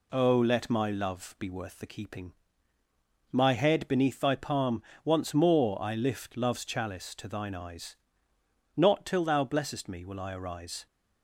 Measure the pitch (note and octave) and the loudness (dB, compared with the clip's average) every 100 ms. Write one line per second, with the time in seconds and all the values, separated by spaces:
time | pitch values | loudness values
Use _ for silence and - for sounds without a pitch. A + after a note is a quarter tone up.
0 | _ C3+ B2+ B2 A#2 A#2+ - A2+ G#2+ G2+ | _ 2 4 6 4 2 0 0 0 -2
1 | G2 F2+ - - G2 F#2 F#2 - - - | -4 -4 -12 -10 -8 -8 -10 -12 -14 -12
2 | G2+ - F2+ _ _ _ _ _ _ _ | -12 -12 -14 _ _ _ _ _ _ _
3 | _ _ _ B2+ C3 A#2 D3 D#3 - C3 | _ _ _ 2 4 4 4 2 2 2
4 | C3+ - C#3 C3 - C#3+ C3 A2 - - | 2 2 0 0 -2 0 0 -4 -8 -8
5 | D3 D#3+ - D3 E3+ D#3+ A#2 F#2+ G#2+ A2+ | 0 0 2 4 6 6 4 0 -4 -2
6 | C3 G#2+ - - B2 A#2+ - C3+ A2 F2+ | -2 -2 -10 -2 -2 -2 -6 -6 -6 -8
7 | - - G#2 G#2 G#2 F2+ F2 E2+ - - | -12 -14 -8 -6 -6 -6 -10 -12 -16 -18
8 | _ _ _ _ _ _ _ - F#3 - | _ _ _ _ _ _ _ 4 4 4
9 | - F#3 D#3+ D3 C3+ D3+ C#3+ A2 - F2+ | -2 -2 2 2 2 -2 -2 -10 -10 -10
10 | F2+ G2 F#2+ F#2 F#2 F2 E2+ - - _ | -10 -8 -6 -6 -8 -10 -10 -14 -14 _
11 | _ _ | _ _